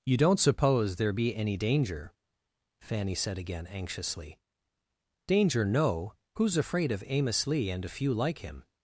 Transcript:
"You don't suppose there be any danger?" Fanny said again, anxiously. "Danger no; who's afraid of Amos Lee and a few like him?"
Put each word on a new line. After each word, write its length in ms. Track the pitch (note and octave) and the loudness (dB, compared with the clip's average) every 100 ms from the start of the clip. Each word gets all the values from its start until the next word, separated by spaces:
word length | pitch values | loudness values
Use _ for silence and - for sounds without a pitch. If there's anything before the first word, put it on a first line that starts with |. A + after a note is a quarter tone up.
"You 120 | - B2+ | 2 4
don't 220 | D#3 G3 | 4 6
suppose 560 | D3+ - C#3 B2+ G#2 | 4 4 4 4 2
there 180 | F2+ G#2+ | 0 0
be 220 | G2+ A#2 | 2 0
any 220 | A2 G#2+ F#2+ | 0 -2 0
danger?" 580 | G#2+ C#3+ A2+ D#2+ - _ _ _ _ _ _ _ | 2 2 2 -2 -10 _ _ _ _ _ _ _
Fanny 340 | - A2 G2 | -6 -4 -2
said 240 | F2+ G#2+ F#2 | -4 -4 -6
again, 280 | F2+ E2+ E2+ | -6 -8 -8
anxiously. 760 | G2 F2+ - - - D#2 - _ _ _ _ _ _ _ _ | -8 -8 -8 -8 -8 -12 -16 _ _ _ _ _ _ _ _
"Danger 400 | - G3 G3 A#2+ | 0 4 4 2
no; 480 | G2+ B2 D3+ E2 G2 _ _ | 2 2 2 0 -6 _ _
who's 240 | - A3 E3 | -2 0 0
afraid 340 | - F3 D3+ | 0 -2 -2
of 140 | G2+ G#2 | -2 -2
Amos 400 | C3+ C3+ - - | -2 0 -2 -2
Lee 220 | D3+ G2 | -2 -2
and 160 | F#2 | -4
a 40 | F2+ | -6
few 240 | - C3+ | -4 -2
like 260 | A2 C#3+ - | 0 -2 -4
him?" 260 | D#2+ C#2 - _ | -12 -14 -18 _